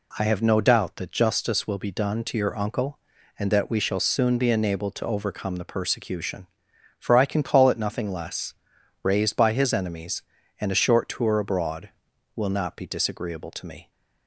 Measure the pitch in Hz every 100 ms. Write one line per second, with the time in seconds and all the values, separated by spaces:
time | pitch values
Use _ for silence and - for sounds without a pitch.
0 | _ - 107 101 113 110 104 117 90 -
1 | - - 113 - - 107 - 98 101 92
2 | 101 110 113 113 101 - 104 - 139 -
3 | _ _ _ - 101 107 - 110 - 95
4 | - - 123 120 123 113 107 98 101 -
5 | - 104 101 - 98 90 87 98 90 -
6 | - 90 - - 92 _ _ _ _ _
7 | - 123 139 160 - 139 131 113 107 113
8 | 104 90 82 - - _ _ _ _ _
9 | 95 101 107 - 113 113 131 107 90 82
10 | 85 - _ _ _ _ 98 92 - 117
11 | - - 113 107 98 92 82 80 92 _
12 | _ _ _ - 101 98 90 - 87 87
13 | - 95 87 80 80 - 85 80 - _
14 | _ _